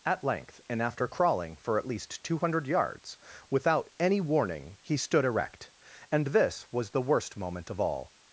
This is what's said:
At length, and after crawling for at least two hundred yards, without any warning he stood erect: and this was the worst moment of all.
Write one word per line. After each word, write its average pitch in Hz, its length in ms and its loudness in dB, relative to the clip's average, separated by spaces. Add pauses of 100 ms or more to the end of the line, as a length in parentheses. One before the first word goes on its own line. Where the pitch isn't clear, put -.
At 175 200 -2
length, 113 440 -4
and 117 140 -2
after 120 260 0
crawling 92 500 0
for 110 200 0
at - 80 0
least - 380 -8
two 165 160 -2
hundred 160 280 0
yards, 139 520 -2 (320)
without 151 480 2
any 190 200 4
warning 101 600 0
he 151 160 0
stood 139 280 2
erect: - 460 -2 (380)
and 151 180 2
this 143 440 0
was 117 200 -2
the 131 100 2
worst 127 340 0
moment 90 340 -6
of 101 120 -4
all. 71 320 -2 (200)